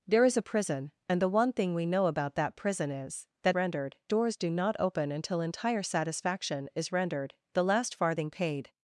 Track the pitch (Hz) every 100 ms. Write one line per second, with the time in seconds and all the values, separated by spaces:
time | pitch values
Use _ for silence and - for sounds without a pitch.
0 | - 220 254 240 - 214 190 139 143 _
1 | - 180 185 208 247 247 185 170 170 185
2 | 185 156 143 - 147 - 202 196 147 135
3 | 135 - - _ 190 180 185 160 139 -
4 | - 214 233 - 170 170 190 214 185 165
5 | 147 147 - 170 165 - 233 233 185 170
6 | 160 160 180 185 - 143 139 - 160 180
7 | 180 151 139 - _ 180 180 214 247 -
8 | 170 165 151 - 170 143 - _ _